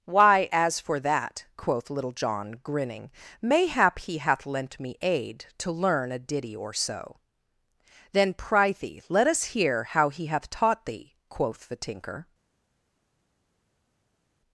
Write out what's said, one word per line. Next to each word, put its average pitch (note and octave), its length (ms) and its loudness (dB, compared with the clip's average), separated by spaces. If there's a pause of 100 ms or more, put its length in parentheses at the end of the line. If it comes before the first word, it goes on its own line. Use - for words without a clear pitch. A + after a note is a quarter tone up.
"Why, G3 460 6
as E3 280 2
for D3 220 -4
that," C#3 460 -2 (100)
quoth B2+ 340 -2
Little B2+ 220 -6
John, A2 500 -6
grinning, B2 480 -6 (300)
"mayhap C4 580 4
he E3 200 -8
hath C#3+ 280 0
lent C3+ 320 -6
me B2+ 220 -10
aid C3 460 -4 (100)
to F3 160 -6
learn D#3+ 400 0
a B2+ 60 -8
ditty B2+ 360 -6
or G#2 180 -10
so." - 440 -8 (960)
"Then, G3 200 4
prythee, G3 760 0
let G#3 180 4
us D#4+ 160 0
hear C3+ 400 0
how D3+ 260 2
he D#3 180 -6
hath D3+ 220 -2
taught - 360 0
thee," - 300 -12 (140)
quoth - 380 -4
the B2 80 -10
Tinker. G#2+ 540 -10 (2250)